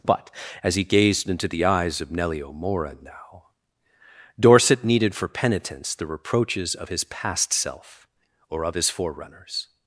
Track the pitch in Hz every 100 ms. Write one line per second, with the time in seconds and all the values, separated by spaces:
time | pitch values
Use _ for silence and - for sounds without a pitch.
0 | - - - - - - 95 92 92 101
1 | 104 95 98 90 90 82 90 92 87 78
2 | 80 85 85 78 69 76 90 95 76 64
3 | - - - 92 _ _ _ _ _ _
4 | - - - - 120 120 - 131 117 120
5 | 107 - 90 - 123 95 - 67 - -
6 | 78 78 - 120 113 101 87 - 85 85
7 | - - 104 85 - - - 65 - -
8 | _ _ _ _ _ 80 82 85 82 -
9 | 87 71 73 76 - - - _